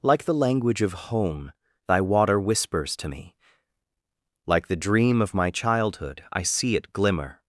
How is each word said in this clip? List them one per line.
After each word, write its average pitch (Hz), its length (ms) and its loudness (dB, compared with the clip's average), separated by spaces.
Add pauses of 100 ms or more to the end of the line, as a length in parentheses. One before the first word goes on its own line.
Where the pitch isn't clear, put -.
Like 147 220 2
the 175 80 0
language 127 480 2
of 98 120 0
home, 85 580 -4 (360)
thy 92 140 4
water 101 380 4
whispers 95 580 -2
to - 100 -8
me. 71 300 -12 (1080)
Like 85 220 0
the 95 80 -2
dream 113 460 2
of 101 120 -2
my 90 160 2
childhood 110 800 -4
I 92 100 -4
see 117 320 -2
it - 180 -4
glimmer. 90 460 -2 (100)